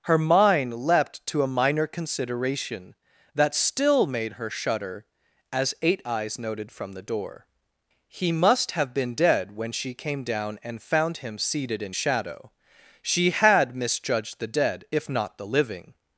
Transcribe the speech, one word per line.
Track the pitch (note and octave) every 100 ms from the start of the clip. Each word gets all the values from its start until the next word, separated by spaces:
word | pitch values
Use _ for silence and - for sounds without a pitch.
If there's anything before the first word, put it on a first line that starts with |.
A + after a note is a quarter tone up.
Her | - D#3+
mind | D#3 F3 G#3 E3+ B2+
leapt | A#2 C#3 E3+ C#3+ - -
to | D3+
a | C3+
minor | B2+ C3+ D3+
consideration, | D#3 - D#3+ - B2 B2 B2+ C#3 - G#2 F#2 - _ _ _
that | C#3+ D3
still | - - - C#4+ C#4 E3
made | B2 A2+
her | G#2 A2
shudder, | - - A2 G2 F#2+ _ _ _ _ _
as | C3 C3+ -
eight | E3 F#3
eyes | A#2+ A2+ A2 -
noted | A2+ G#2+ G#2+
from | - G2
the | F#2+
door; | A2 A2 F#2 - _ _ _ _ _ _ _
he | - F3
must | D#3+ F3+ B3 -
have | F3 C3+
been | C3+ B2
dead | A#2+ E3+ A2+ F#2+
when | G#2 A#2
she | - C3+
came | A#2+ D3 C#3+
down | A#2+ G#2+ G#2+ G#2+
and | A#2+ A#2
found | - D#3+ D#3+ E3
him | A#2+ G#2+
seated | - D3+ B2+ G#2+
in | G2+
shadow; | F#2 D3 B2+ F#2+ - - _ _ _ - _
she | - F3 F3
had | - G#3+ F#3+ B2+
misjudged | B2+ A#2+ - - A#2 G#2+ -
the | A2
dead, | C#3+ C3 F2+ F#2+
if | D3+ -
not | C3 G#2 -
the | G2+
living. | C3+ B2+ F#2 E2 _ _